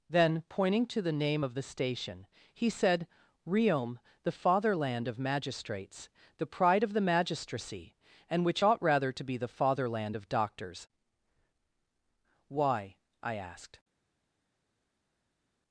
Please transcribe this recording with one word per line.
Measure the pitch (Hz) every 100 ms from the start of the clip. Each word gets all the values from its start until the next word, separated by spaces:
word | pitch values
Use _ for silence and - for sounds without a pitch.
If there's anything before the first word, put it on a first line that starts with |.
| _
Then, | 170 165 160 -
pointing | - 190 208 233
to | 226
the | 170
name | 151 147 151
of | 135
the | 120
station, | - - 131 123 - 90 95 _ _
he | - 226
said: | - 196 175 170 _ _ _
"Riom, | - 208 226 151 120 123 _ _
the | -
fatherland | - 180 190 214 180 139 120 123
of | 113
magistrates, | 131 143 135 - - 101 95 - - _ _ _
the | 156
pride | - 180 196
of | 220
the | 214
magistracy, | 190 170 175 160 - 120 - 98 82 _ _ - _
and | 170
which | 175 160
ought | 202 226
rather | 170 143 135
to | -
be | 131 127
the | 120
fatherland | - 135 135 123 113 107
of | 104 101
doctors." | 123 107 - 92 87 - _ _ _ _ _ _ _ _ _ _ _ _ _ _ _ _
"Why?" | 139 143 117 98 - _ _
I | 120 110
asked. | 90 85 - - _ _ _ _ _ _ _ _ _ _ _ _ _ _ _ _ _ _ _